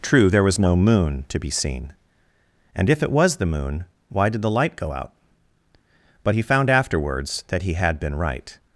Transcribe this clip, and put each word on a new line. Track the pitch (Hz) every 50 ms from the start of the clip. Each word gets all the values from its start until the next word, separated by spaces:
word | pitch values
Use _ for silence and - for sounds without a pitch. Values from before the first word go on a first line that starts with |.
True, | - - 147 135 104 92
there | 92 104 98
was | 98 92 104
no | 98 90 87
moon | 90 95 110 117 101 85 76 71 67 67 _
to | - -
be | 76 69
seen; | - - - 71 65 65 67 69 - _ _ _ _ _ _ _ _ _ _ _ _ _ _ _ _
and | - 92 101
if | 151 151 151
it | -
was | 135 147 170 185 147
the | - 101
moon, | 85 80 73 69 67 71 82 90 _ _ _ _ _
why | - 98 98 107
did | 110 110
the | 104 110
light | 107 117 143 - -
go | - 87 78
out? | 69 65 - - _ _ _ _ _ _ _ _ _ _ _ _ _ _ _ _ _ _ _ _ _ _ _
But | 107 104
he | 113
found | 113 - 135 135 135 135
afterwards | 131 131 131 - - 80 73 73 67 67 69 - - - - -
that | 92 90
he | 92 95 82
had | 85 92 82 82 73
been | 78 76 73
right. | 73 85 78 64 - _ - - _ _ _ _